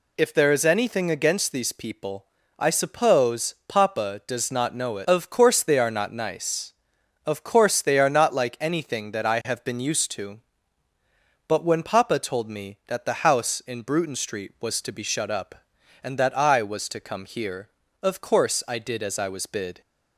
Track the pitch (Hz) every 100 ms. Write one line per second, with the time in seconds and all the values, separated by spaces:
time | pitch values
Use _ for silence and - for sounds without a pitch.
0 | _ - 156 - 143 143 160 185 247 196
1 | 175 151 151 196 - 135 113 - 110 -
2 | 98 98 _ _ _ _ 156 - - -
3 | 240 165 120 117 - - - 202 196 190
4 | 101 101 - 123 - 127 120 123 123 101
5 | 98 180 - - 240 - - 139 117 110
6 | 104 113 110 87 - - - _ _ _
7 | _ _ - 147 - 233 208 - - 139
8 | 139 147 156 131 123 - 156 175 - 117
9 | 107 107 110 117 123 120 - 123 135 156
10 | - - 101 110 _ _ _ _ _ _
11 | _ _ _ _ - 156 165 165 160 220
12 | 247 147 - 127 110 104 98 101 _ 123
13 | - 117 165 131 - - - 120 113 151
14 | 165 123 - 107 98 _ 113 - - 107
15 | 104 - 104 104 90 - _ _ _ _
16 | 127 135 131 131 147 131 104 101 - 110
17 | - 98 92 - 104 92 104 _ _ _
18 | 190 185 - 208 123 - - 120 113 113
19 | 104 101 98 95 - 107 90 90 _ _
20 | _